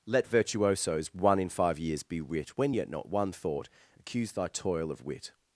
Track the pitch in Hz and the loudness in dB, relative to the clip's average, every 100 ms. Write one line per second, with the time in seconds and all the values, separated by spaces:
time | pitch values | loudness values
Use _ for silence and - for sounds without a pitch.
0 | - 123 - 117 104 107 101 95 - 80 | 2 0 4 2 4 2 2 2 0 -2
1 | 80 90 101 98 90 - 87 78 80 73 | -4 2 4 6 2 2 0 2 -2 -2
2 | - 85 71 80 73 - 143 117 64 73 | -4 -6 -2 -4 -4 -2 0 0 -2 -8
3 | - 101 98 90 90 71 - _ - - | -2 -2 -2 -2 -4 -4 -6 _ -20 -20
4 | - 123 113 - 87 - 98 82 80 69 | -6 -4 -4 -4 -4 -4 -2 -2 -2 -6
5 | 69 67 - _ _ | -8 -10 -12 _ _